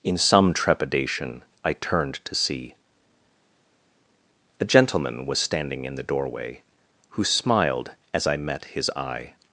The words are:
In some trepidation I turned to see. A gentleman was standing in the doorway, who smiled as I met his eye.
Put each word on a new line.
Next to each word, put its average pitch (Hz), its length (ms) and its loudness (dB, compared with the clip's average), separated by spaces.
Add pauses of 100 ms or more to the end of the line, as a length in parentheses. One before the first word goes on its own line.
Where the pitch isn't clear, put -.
In 92 140 0
some 95 340 8
trepidation 67 920 -2 (180)
I 80 100 0
turned 73 420 -2 (100)
to - 80 -12
see. 64 400 -4 (1900)
A 104 40 0
gentleman 73 600 2
was 67 140 -2
standing 69 460 -4
in 67 100 -8
the 65 80 -8
doorway, 62 580 -6 (500)
who 107 140 -2
smiled 78 680 0 (200)
as 85 140 0
I 73 100 0
met 73 280 -6
his - 260 -4
eye. 62 420 -8 (200)